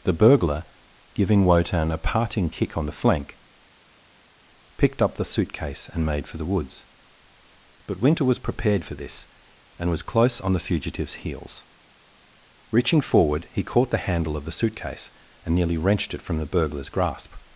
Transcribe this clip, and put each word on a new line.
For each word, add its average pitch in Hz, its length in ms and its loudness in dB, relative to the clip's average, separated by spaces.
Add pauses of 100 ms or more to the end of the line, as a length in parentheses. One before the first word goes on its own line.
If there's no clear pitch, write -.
The 92 100 2
burglar, 82 500 4 (500)
giving 101 320 4
Wotan 85 460 4
a 80 60 -2
parting 110 520 0
kick - 300 -4
on 78 80 -2
the 73 80 -6
flank, 80 440 0 (1400)
picked - 260 2
up 101 140 0
the 98 80 -2
suitcase - 680 -4
and 80 140 0
made 73 220 -2
for - 80 -12
the 80 80 -4
woods. 85 420 -4 (1000)
But 92 100 -6
Winter 139 260 2
was 127 140 2
prepared - 460 0
for - 100 -10
this, - 320 -10 (500)
and 87 140 -2
was 85 140 -2
close 117 360 0
on 92 120 -2
the 90 80 0
fugitive's - 540 -4
heels. - 500 -10 (1040)
Reaching 123 300 4
forward 78 500 2
he 101 140 -4
caught - 260 0
the - 160 -2
handle 82 300 0
of 71 80 -6
the 80 80 -6
suitcase - 580 -4 (360)
and 82 80 0
nearly 85 240 2
wrenched 98 340 0
it 71 100 -10
from 80 140 -4
the 78 100 -2
burglar's 73 440 -2
grasp. 87 460 -4 (180)